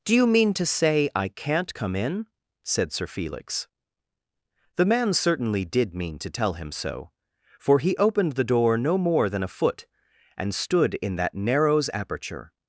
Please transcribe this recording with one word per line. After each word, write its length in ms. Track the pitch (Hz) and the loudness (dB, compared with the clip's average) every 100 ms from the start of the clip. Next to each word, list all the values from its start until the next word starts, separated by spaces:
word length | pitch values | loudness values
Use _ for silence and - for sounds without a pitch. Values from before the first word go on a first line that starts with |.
"Do 120 | - | 4
you 100 | 240 | 4
mean 280 | 240 226 220 | 6 6 4
to 100 | 190 | 2
say 440 | 175 - 156 151 147 | -2 2 2 4 2
I 140 | 98 95 | 0 -4
can't 480 | - 147 156 180 | -4 -2 -2 -2
come 220 | - 101 | -6 -2
in?" 320 | 95 117 196 220 _ _ _ | -2 -2 -4 -8 _ _ _
said 300 | - - 85 | -4 -2 -2
Sir 140 | - 90 | -4 -6
Felix. 600 | - 80 69 - - - _ _ _ _ _ _ _ _ _ _ | -4 -6 -8 -8 -10 -10 _ _ _ _ _ _ _ _ _ _
The 100 | - | 0
man 280 | 185 233 233 | 2 2 0
certainly 520 | 175 170 156 117 104 | 0 0 0 0 0
did 300 | 87 123 113 | 0 0 0
mean 240 | 87 87 76 | -2 -6 -6
to 100 | 82 | -10
tell 240 | 76 107 | -2 -2
him 180 | 85 78 | -2 -10
so, 400 | - 80 65 76 _ _ _ _ _ | -8 -8 -8 -12 _ _ _ _ _
for 200 | - 139 | 4 4
he 160 | 156 - | 4 2
opened 360 | 214 214 175 | 2 2 0
the 100 | 127 | 0
door 340 | 117 120 117 113 | 2 4 4 2
no 200 | 131 190 | 0 0
more 320 | 175 160 104 | 2 2 0
than 140 | 98 | 0
a 40 | 95 | -4
foot, 400 | - 156 - - _ _ _ _ - | 0 -2 -2 -18 _ _ _ _ -6
and 160 | 98 | -6
stood 420 | - - 180 127 | -4 0 2 2
in 200 | - 101 | 0 -4
that 200 | 90 87 | -2 -4
narrows 540 | 95 101 135 151 151 135 | -2 -2 0 2 0 -2
aperture. 600 | 104 104 73 - 67 - _ | -6 -6 -8 -8 -12 -14 _